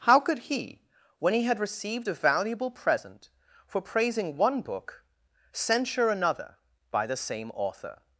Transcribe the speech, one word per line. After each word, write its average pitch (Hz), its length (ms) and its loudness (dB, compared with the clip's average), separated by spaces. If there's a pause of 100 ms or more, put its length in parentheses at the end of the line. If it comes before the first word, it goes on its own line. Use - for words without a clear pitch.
How 254 140 10
could 277 300 -2
he, 135 320 -6 (380)
when 180 160 2
he 233 80 2
had 233 160 0
received 214 500 -6
a 190 80 -2
valuable 208 560 0
present 110 600 -2 (360)
for - 140 -2
praising 214 560 -2
one 233 260 2
book, - 420 -10 (500)
censure 240 560 0
another 180 480 -2 (340)
by 107 140 0
the 127 100 -4
same 113 360 -6
author? 95 500 -6 (180)